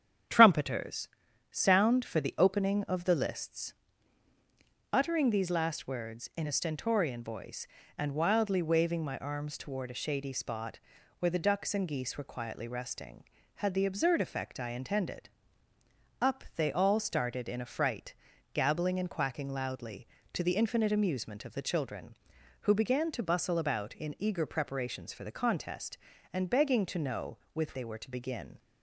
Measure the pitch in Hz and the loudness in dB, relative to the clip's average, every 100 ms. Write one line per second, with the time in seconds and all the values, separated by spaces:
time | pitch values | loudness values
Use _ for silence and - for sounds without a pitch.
0 | _ _ _ - 220 156 139 113 - - | _ _ _ 10 10 10 0 -2 -4 -10
1 | - _ _ _ _ - - 185 220 247 | -12 _ _ _ _ 0 6 6 6 4
2 | - 160 135 - 190 202 196 202 - 180 | 2 -2 -2 4 4 6 0 0 0 -2
3 | 175 165 113 - - - - _ _ _ | 2 2 2 -2 -12 -12 -12 _ _ _
4 | _ _ _ _ _ _ _ _ _ 233 | _ _ _ _ _ _ _ _ _ 0
5 | 285 330 269 208 175 175 160 - - 127 | 2 2 4 2 2 2 0 -4 -6 -4
6 | 113 113 - - 156 - 165 156 226 220 | -6 -10 -10 -4 -2 -2 -2 -2 0 2
7 | 160 120 117 107 - - - - - - | 2 -2 -6 -6 -8 -12 -14 -18 -16 -4
8 | 147 139 170 220 208 190 160 165 165 165 | -2 0 2 2 2 2 4 4 4 0
9 | 151 135 143 147 147 - - 131 127 120 | -2 -4 -4 -4 -6 -8 -6 -6 -6 -6
10 | - 143 135 127 - 110 113 - _ - | -4 -2 -4 -6 -4 -4 -6 -8 _ -20
11 | _ _ 175 175 190 202 - 202 175 143 | _ _ 0 2 2 0 -2 -2 -2 -2
12 | 123 - 139 - 113 - 117 123 123 - | -4 -6 -8 -6 -6 -6 -6 -6 -6 -10
13 | 62 57 - _ _ - 202 185 196 196 | -12 -14 -20 _ _ -4 -2 2 0 2
14 | 330 330 175 - 95 - 120 123 131 208 | 2 2 0 -4 -8 -8 -6 -6 -2 -2
15 | 180 - - _ _ _ _ _ _ _ | -2 -6 -14 _ _ _ _ _ _ _
16 | _ _ 254 262 - - 151 - 196 214 | _ _ 0 0 -8 -2 0 2 2 2
17 | - 160 123 127 120 120 123 - 143 110 | 0 -2 0 -2 -4 -4 -6 -2 -2 -2
18 | - - - _ _ - 135 156 180 185 | -12 -20 -20 _ _ 0 2 2 0 0
19 | 180 - 139 - 139 135 131 131 117 98 | -2 -2 -2 -2 -6 -4 -4 -4 -8 -10
20 | - - _ - 170 196 226 233 214 208 | -14 -20 _ -2 0 2 2 2 2 2
21 | 202 131 - 104 113 139 - 170 135 101 | 2 0 -4 -10 -8 -6 -2 -2 -2 -8
22 | - - _ - - _ - 208 214 269 | -10 -18 _ -20 -20 _ 2 4 4 2
23 | 320 - 175 175 - 170 151 113 104 - | 0 -2 0 0 2 0 0 -2 -4 -6
24 | 151 - 214 175 151 - 147 135 123 - | -6 -2 -2 0 -2 -2 -2 -4 -4 -6
25 | 90 - 101 - 240 180 - 76 - - | -12 -10 -10 -2 0 0 -4 -10 -10 -14
26 | - - - 185 180 254 285 240 190 175 | -20 -20 -8 -4 0 2 4 2 0 -2
27 | 143 107 71 - _ 160 156 131 117 110 | -2 -2 -4 -10 _ -4 -4 -4 -8 -8
28 | - 127 127 117 71 - _ _ | -8 -6 -4 -6 -8 -14 _ _